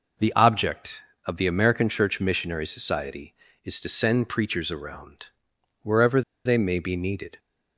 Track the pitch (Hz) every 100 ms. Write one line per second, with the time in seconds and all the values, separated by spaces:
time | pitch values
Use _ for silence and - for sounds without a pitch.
0 | _ _ 107 - 117 107 90 - - -
1 | - _ - 85 92 87 113 117 113 -
2 | 101 - 95 90 87 82 78 - - 78
3 | 69 71 73 _ _ _ - - - -
4 | 113 123 117 - 107 87 80 80 73 -
5 | 73 - - _ _ _ _ _ 104 110
6 | 120 135 120 _ 123 120 95 90 90 90
7 | 92 98 90 - _ _ _